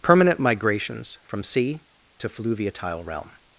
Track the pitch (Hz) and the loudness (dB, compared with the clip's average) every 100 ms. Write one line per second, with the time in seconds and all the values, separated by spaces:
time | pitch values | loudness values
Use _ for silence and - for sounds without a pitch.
0 | - 180 180 165 131 107 107 104 - 113 | 6 6 6 4 0 2 0 -2 -6 -10
1 | 117 - - 104 101 135 127 156 _ _ | -12 -16 -10 -6 -2 0 -2 -4 _ _
2 | _ _ 113 - 113 110 101 - 90 85 | _ _ -10 -6 -4 -2 -4 -4 -8 -8
3 | 85 78 90 - _ | -8 -10 -10 -20 _